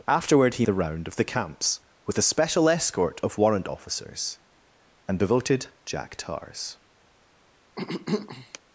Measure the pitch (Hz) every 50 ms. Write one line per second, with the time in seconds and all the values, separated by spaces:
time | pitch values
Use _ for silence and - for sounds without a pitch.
0 | _ - 139 165 160 - 160 139 131 123 120 - 117 104 98 92 87 78 78 82
1 | 82 - - - 113 - - 123 101 80 71 - - - - - _ _ _ _
2 | _ - - - - - - - 156 160 - 185 160 160 165 165 - - - -
3 | 87 80 - - - 98 - - 107 110 107 98 - - 69 - - - - -
4 | - - - - - - - _ _ _ _ _ _ _ _ _ _ _ _ _
5 | _ - 95 87 101 92 117 127 123 - 139 131 - - _ _ _ - - 76
6 | 57 - - - - - 80 - - - - - - - - _ _ _ _ _
7 | _ _ _ _ _ _ _ _ _ _ _ _ _ _ _ - 185 - - 170
8 | - - 185 208 - - - 131 131 - - - _ _